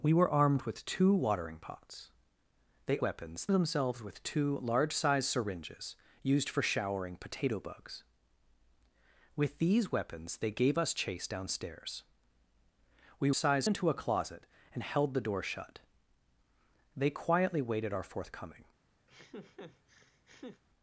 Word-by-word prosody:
We 155 +1 +6
were 180 +2 +6
armed 145 -2 +5
with 110 - -6
two 190 +1 +5
watering 90 - 0
pots. - - -14 0.7
They - - +1
weapons 85 +1 -4
themselves 150 - +2
with 100 -3 -12
two 145 -2 0
large 125 +6 +2
sized 140 -3 +3
syringes 100 -10 -4 0.3
used 140 +1 +3
for 140 - 0
showering 95 -5 -1
potato - - -3
bugs. - - -12 1.3
With 145 0 0
these 195 +5 +3
weapons 85 +1 -4
they 110 - -1
gave 130 +9 +2
us 165 - +2
chase 90 -2 -3
downstairs. 95 0 -6 1.2
We 140 - +4
sized 140 +5 +3
into 200 -5 +2
a - - +3
closet - - -3 0.3
and - - -6
held 145 -2 +1
the 135 - +1
door 100 -4 -2
shut. 80 - -7 1.2
They 140 +2 +3
quietly 170 +1 +2
waited 110 -4 -2
our 95 -2 -3
forthcoming. - - -11
135 Hz, 125 wpm, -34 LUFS, 105-150 Hz, 1.3 s, We